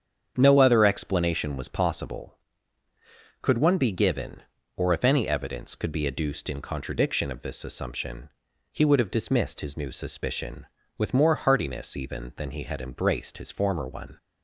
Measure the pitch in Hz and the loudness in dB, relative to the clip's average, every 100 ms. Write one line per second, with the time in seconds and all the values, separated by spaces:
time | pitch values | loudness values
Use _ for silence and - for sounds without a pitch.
0 | _ _ _ - 139 139 131 117 104 - | _ _ _ 4 6 8 8 8 6 4
1 | - 92 85 82 76 67 67 - 90 80 | 0 2 2 0 -2 -4 -4 0 0 0
2 | 69 57 - _ _ _ _ _ _ _ | -6 -8 -10 _ _ _ _ _ _ _
3 | _ - - _ - 117 156 185 127 92 | _ -20 -20 _ 0 2 2 2 0 4
4 | 101 76 58 - _ _ _ - 90 85 | 2 2 -6 -12 _ _ _ -2 0 4
5 | 123 143 78 73 69 62 55 - 82 78 | 4 2 2 -2 -2 -8 -8 -4 -2 0
6 | 73 65 76 71 - 69 - 73 - 98 | -2 0 -4 -2 -6 -6 -4 -6 -4 -2
7 | 143 - 73 64 67 - 67 - 62 - | -2 -2 -4 -6 -4 -4 -2 -4 -4 -6
8 | 65 58 - _ _ _ _ - 151 139 | -8 -10 -14 _ _ _ _ 0 4 4
9 | 104 113 - 131 85 - 73 73 69 - | 2 -2 0 -2 -2 -4 -6 -6 -6 -4
10 | 71 - 69 - 58 - - _ _ - | -6 -4 -4 -4 -8 -10 -16 _ _ -6
11 | 110 127 156 156 - 135 73 58 - - | 0 2 2 2 2 2 0 -2 -4 -4
12 | 65 60 60 - 69 69 67 71 65 - | -4 -6 -8 -6 -6 -6 -6 -6 -6 0
13 | 95 71 - - - - 98 87 65 65 | 0 0 -4 -8 -8 -2 0 0 -4 -8
14 | 101 - _ _ | -12 -16 _ _